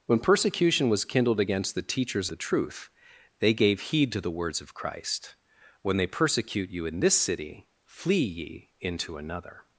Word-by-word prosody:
When 115 -1 +4
persecution 170 - +4
was 105 -2 +2
kindled 120 -3 +2
against 100 -1 0
the - - -3
teachers 110 -7 -2
the - - -7
truth, - - -3 0.5
they 105 +2 +5
gave 100 -3 +3
heed 150 -5 +1
to 105 -1 -3
the 90 - -4
words 85 -2 -3
of - - -18
Christ, - - -6 0.5
"When 95 0 0
they 90 -2 +2
persecute 115 - 0
you 85 -2 -7
in 80 0 -5
this 190 +3 +7
city, 75 - -2 0.2
flee 135 - -3
ye - - -40
into 85 -5 -5
another." 80 +4 -11
105 Hz, 170 wpm, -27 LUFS, 90-135 Hz, 0.5 s, this